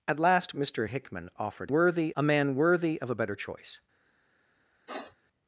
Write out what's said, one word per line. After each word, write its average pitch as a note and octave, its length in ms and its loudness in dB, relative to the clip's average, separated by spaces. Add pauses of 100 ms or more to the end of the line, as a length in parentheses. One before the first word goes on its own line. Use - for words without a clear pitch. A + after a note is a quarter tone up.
At D3+ 120 -2
last F3 360 2
Mister C3+ 320 -2
Hickman F#2+ 500 -8
offered G#2 380 -6
worthy; E3 460 2
a C3+ 60 0
man D3 340 2
worthy D#3+ 460 2
of B2 80 -6
a A#2+ 60 -2
better G#2 200 -2
choice. - 460 -12 (1700)